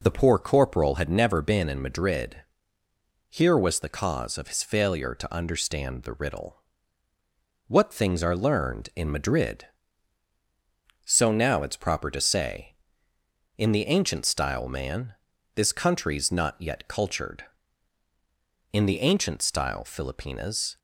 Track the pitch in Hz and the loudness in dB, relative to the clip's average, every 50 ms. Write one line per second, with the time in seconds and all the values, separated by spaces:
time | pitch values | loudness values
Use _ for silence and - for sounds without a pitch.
0 | - 160 - - 139 131 113 92 - - - 139 135 - - 87 78 71 71 78 | 2 0 2 6 6 6 6 4 2 2 4 4 4 4 4 2 2 2 2 0
1 | 85 71 85 104 117 113 95 80 73 107 107 101 85 76 67 67 67 67 65 - | 0 2 2 2 4 4 2 0 2 2 2 2 2 0 -2 -4 -6 -6 -4 -2
2 | 87 98 85 65 60 - - - - _ _ _ _ _ _ _ _ _ _ _ | 0 0 0 -2 -4 -6 -12 -20 -20 _ _ _ _ _ _ _ _ _ _ _
3 | _ _ _ _ _ _ - - 160 175 175 131 92 85 80 - - 76 - - | _ _ _ _ _ _ 0 2 4 6 6 4 4 2 0 0 -4 -6 -6 -2
4 | 104 92 76 64 60 53 - - 71 - - - - - - 107 104 98 90 76 | -2 -2 -2 -2 -4 -6 -8 -8 -8 -6 -6 -6 -4 -2 0 2 2 2 0 -2
5 | 65 64 60 - - - - 85 85 82 85 - - - - 73 69 65 64 62 | -4 -6 -6 -8 -8 -6 -4 -4 -4 -2 -4 -4 -4 -4 -4 -4 -4 -6 -6 -8
6 | 58 60 58 - 73 71 - - - - - _ _ _ _ _ _ _ _ _ | -8 -10 -8 -6 -6 -6 -6 -8 -12 -12 -14 _ _ _ _ _ _ _ _ _
7 | _ _ _ _ _ _ _ _ _ _ _ _ _ _ 110 190 214 - - - | _ _ _ _ _ _ _ _ _ _ _ _ _ _ 4 4 4 4 0 0
8 | 110 95 90 82 85 85 87 90 104 143 147 98 69 64 60 53 - - _ 87 | 2 2 2 2 2 0 0 2 2 2 2 2 0 -2 -4 -8 -12 -12 _ -4
9 | 82 76 73 73 - 101 127 165 - 57 52 - - _ _ _ _ _ _ _ | -4 -2 -2 -2 0 2 2 2 2 0 -4 -10 -18 _ _ _ _ _ _ _
10 | _ _ _ _ _ _ _ _ _ _ _ _ _ _ _ _ _ _ _ _ | _ _ _ _ _ _ _ _ _ _ _ _ _ _ _ _ _ _ _ _
11 | _ - - - 123 113 107 110 117 135 123 76 71 69 - - - 87 80 76 | _ 0 2 4 4 4 4 4 4 4 2 2 0 -4 -8 -4 0 0 0 0
12 | - 73 67 69 - - - 98 71 60 50 50 - - _ _ _ _ _ _ | -2 -6 -4 -2 0 0 0 0 -2 -2 -6 -10 -14 -18 _ _ _ _ _ _
13 | _ _ _ _ _ _ _ _ _ _ _ - 107 110 107 104 - - 151 196 | _ _ _ _ _ _ _ _ _ _ _ 0 2 2 2 2 2 2 2 2
14 | 180 - - 71 60 - - - 71 69 67 60 62 64 65 67 65 65 76 104 | 2 0 -2 -2 -2 -2 0 0 -2 -2 -2 -4 -6 -6 -6 -6 -6 -4 -4 -6
15 | 127 117 - _ _ _ _ _ _ _ _ - 104 - - - - 175 180 175 | -6 -8 -14 _ _ _ _ _ _ _ _ 0 0 0 0 0 0 0 0 2
16 | - 80 73 71 - - 87 87 82 71 - _ 87 80 67 - - - - - | -2 -4 -4 -2 -2 -2 0 0 0 -2 -2 _ -8 -8 -8 -8 -12 -8 -2 -2
17 | 104 92 - - 65 - - - - - _ _ _ _ _ _ _ _ _ _ | -2 -2 -2 -6 -8 -8 -10 -16 -18 -20 _ _ _ _ _ _ _ _ _ _
18 | _ _ _ _ _ _ _ _ _ _ _ _ _ _ - 104 104 98 98 - | _ _ _ _ _ _ _ _ _ _ _ _ _ _ 0 2 2 2 2 2
19 | 123 151 196 202 - - 78 - - - - - 69 64 50 50 57 - - - | 2 2 2 2 0 -4 -4 -4 -4 -4 -2 -2 -2 -2 -4 -6 -10 -12 -8 -6
20 | 76 65 64 - - 71 65 52 - 98 110 - - - - _ | -6 -6 -8 -10 -10 -10 -8 -6 -6 -6 -4 -4 -6 -6 -8 _